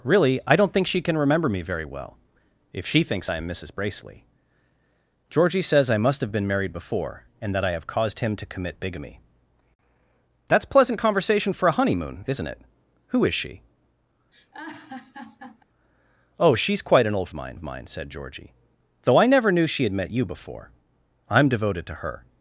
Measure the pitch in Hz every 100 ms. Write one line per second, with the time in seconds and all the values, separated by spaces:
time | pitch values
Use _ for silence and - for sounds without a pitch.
0 | 123 196 135 131 - 160 202 196 185 185
1 | - 160 139 160 156 95 87 85 76 69
2 | 62 - _ _ _ _ _ 92 - 151
3 | 165 101 90 82 82 85 78 - 101 -
4 | 53 - _ _ _ _ _ _ _ _
5 | _ _ _ 147 175 185 - 143 123 107
6 | 120 139 110 104 101 98 95 85 - 107
7 | 71 - _ _ 107 95 95 85 - -
8 | 113 - 113 104 101 - 87 - 95 85
9 | 69 - _ _ _ _ _ _ _ _
10 | _ _ _ _ _ 196 - 269 254 226
11 | 220 196 - 208 202 - 180 156 262 92
12 | 73 69 104 131 76 - _ _ _ _
13 | _ 254 143 - - - _ _ _ _
14 | _ _ _ _ _ - 320 - - 262
15 | - 277 254 _ 254 - _ _ _ _
16 | _ _ _ - 160 113 - 202 - 147
17 | 110 104 90 78 65 64 78 65 58 -
18 | 71 71 67 - - _ _ _ _ _
19 | - 135 233 269 220 175 160 - 117 95
20 | 85 113 101 82 - 57 - _ _ _
21 | _ _ _ 113 143 117 107 87 - 78
22 | 82 60 - _